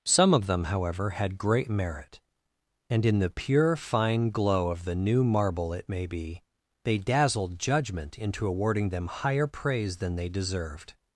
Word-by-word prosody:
Some 185 +1 +8
of 120 -11 +4
them, 90 -2 0
however, 95 +2 -2
had 100 -2 -3
great 115 +5 +1
merit; 90 -8 -5 0.7
and 115 -1 +2
in 105 -3 +4
the 95 -2 +1
pure, 150 - +3
fine 115 -4 +1
glow 100 -5 +1
of 85 0 -6
the 90 -2 -3
new 105 +8 +3
marble, 95 -7 +1
it 90 - -8
may 90 -2 -5
be, 85 0 -8 0.4
they 110 -2 +1
dazzled 105 -5 +1
judgment 95 - -1
into 105 -1 -4
awarding 105 +2 0
them 90 -1 -5
higher 140 - 0
praise 120 -10 -3
than 90 -1 -4
they 85 0 -4
deserved. 90 -4 -5
100 Hz, 165 wpm, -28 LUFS, 90-115 Hz, 0.7 s, Some